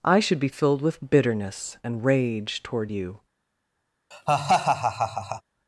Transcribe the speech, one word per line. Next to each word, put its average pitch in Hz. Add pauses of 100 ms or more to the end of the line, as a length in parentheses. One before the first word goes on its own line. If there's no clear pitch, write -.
I 175
should 185
be 135
filled 143
with 147
bitterness 113
and 117
rage 120
toward 107
you. 98 (2500)